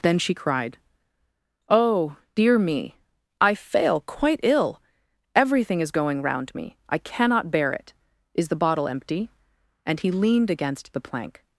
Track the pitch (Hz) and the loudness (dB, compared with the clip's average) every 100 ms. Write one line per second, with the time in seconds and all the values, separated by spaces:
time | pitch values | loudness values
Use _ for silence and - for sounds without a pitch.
0 | 175 170 - 175 - 131 120 - _ _ | 2 0 -2 -4 -2 -2 -4 -12 _ _
1 | _ _ _ _ _ _ _ 220 233 202 | _ _ _ _ _ _ _ 2 4 0
2 | 151 147 _ - 220 233 180 143 71 _ | -2 -8 _ 0 4 4 2 -2 -6 _
3 | _ _ _ _ 202 208 - - - 160 | _ _ _ _ 0 0 -2 2 2 0
4 | - - 294 320 226 294 151 - _ _ | -4 -2 0 2 2 2 0 -6 _ _
5 | _ _ _ - 269 269 226 175 156 160 | _ _ _ 0 2 2 0 -2 -2 -2
6 | 147 143 139 131 131 - - _ - 165 | -2 -2 -2 -4 -6 -10 -14 _ -6 -6
7 | - - 240 233 165 156 139 - - _ | -6 -2 2 2 0 0 0 -4 -12 _
8 | _ _ _ - 160 156 165 160 143 131 | _ _ _ -4 -2 0 0 0 -2 -6
9 | - 165 226 _ _ _ _ _ - 160 | -6 -6 -6 _ _ _ _ _ -6 -2
10 | 185 185 214 240 226 165 143 139 - 139 | -2 0 2 2 0 -2 -4 -6 -8 -10
11 | - 127 110 - _ | -8 -10 -10 -16 _